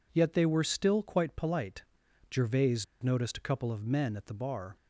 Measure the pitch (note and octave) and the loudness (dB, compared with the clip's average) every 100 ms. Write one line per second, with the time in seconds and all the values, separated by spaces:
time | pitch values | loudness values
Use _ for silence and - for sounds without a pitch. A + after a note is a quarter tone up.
0 | _ E3 D#3+ E3+ E3 D#3 D3+ - G3 G#3+ | _ 2 2 4 4 2 0 0 2 2
1 | - F#3 D#3+ - D#3+ F3 G2 - _ _ | 0 -2 -2 -4 -4 -2 -4 -10 _ _
2 | _ _ _ - A#2 C3 C3+ A#2 G2+ _ | _ _ _ -2 0 2 2 2 -4 _
3 | B2+ B2+ B2 - - C#3 A#2+ A2 A2 C#3 | 0 0 -2 -6 -4 -4 -2 -4 -2 -2
4 | C3+ G#2 - G#2 C3 A#2+ F#2 G2+ | -2 -4 -10 -8 -6 -6 -10 -14